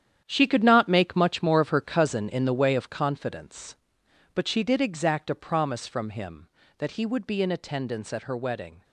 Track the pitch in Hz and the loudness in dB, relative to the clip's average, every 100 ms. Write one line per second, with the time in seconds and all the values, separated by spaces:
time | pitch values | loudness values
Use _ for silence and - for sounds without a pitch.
0 | _ _ _ - 277 262 233 233 190 180 | _ _ _ 0 2 4 8 6 6 4
1 | 175 180 175 - 165 160 151 147 - 170 | 4 2 2 2 2 4 4 0 0 2
2 | 156 120 104 127 131 127 135 131 - - | 2 0 -4 -2 0 2 2 2 -4 -4
3 | 143 143 117 82 78 - - - _ _ | -4 -2 -8 -10 -16 -18 -18 -20 _ _
4 | _ _ _ - 180 226 214 254 262 156 | _ _ _ -6 -2 -2 0 0 0 0
5 | 160 151 - 143 - 165 147 120 - 127 | 0 0 -4 -8 -2 -2 0 -4 -6 -8
6 | 110 104 92 80 85 _ _ _ 147 - | -8 -8 -10 -12 -20 _ _ _ -8 -6
7 | 220 254 202 202 185 170 - 143 127 113 | -4 -4 -4 -2 -2 -4 -6 -6 -4 -6
8 | 107 117 - 123 127 113 85 82 _ | -6 -10 -8 -6 -6 -6 -10 -18 _